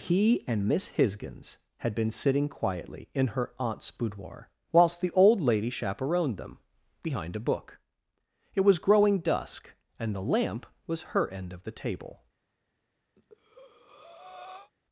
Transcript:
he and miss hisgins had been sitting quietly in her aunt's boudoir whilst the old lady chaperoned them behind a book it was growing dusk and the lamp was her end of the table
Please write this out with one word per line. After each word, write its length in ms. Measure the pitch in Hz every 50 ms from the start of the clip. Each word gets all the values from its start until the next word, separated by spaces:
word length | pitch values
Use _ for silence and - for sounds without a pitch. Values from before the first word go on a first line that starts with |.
he 420 | - - 175 190 208 220 240 - -
and 200 | - 117 104 98
miss 220 | 104 139 190 - -
hisgins 680 | - - 135 101 98 101 - 73 58 - - - - _ _ _ _
had 160 | _ - 117 104
been 160 | 113 113 113
sitting 400 | - - - 139 131 139 147 147
quietly 600 | - - - 101 92 87 - - - 80 - _ _
in 140 | 135 135
her 260 | 120 - 131 120 - _ -
aunt's 320 | 131 113 107 - - -
boudoir 580 | - - 117 107 101 101 92 82 85 87 - _ _ _ _ _
whilst 280 | - 165 175 170 - -
the 120 | - 175
old 280 | - 190 190 208 233 202
lady 300 | 156 120 113 107 104 120
chaperoned 680 | - - 117 101 98 - 131 143 170 180 170 139 104
them 200 | 85 67 - 65 - _ _ _ _ _ _ _ _ -
behind 320 | 160 139 104 80 85 90
a 40 | 107
book 400 | 117 147 123 85 - - - _ _ _ _ _ _ _ _ _ _ _ _ _ _ _ _
it 60 | 196
was 180 | 190 202 185 165
growing 400 | - 196 214 208 208 208 202 180
dusk 540 | 165 170 127 - - - - - - - - _ _ _ _ _
and 160 | 117 110 101
the 60 | 95
lamp 440 | 95 117 175 247 - 104 90 117 - - _ _ _
was 260 | - 165 160 - - -
her 160 | 202 165 -
end 240 | 95 95 92 87 90
of 100 | 87 -
the 80 | 110
table 520 | - - - 123 92 - - - - - _ _ _ _ _ _ _ _ _ _ _ _ _ _ _ _ _ _ _ _ _ _ - _ _ _ _ - 539 523 _ _ - _ - - - 679 679 659 - - 370 370 359 - 370 392 392 _ _ _ _ _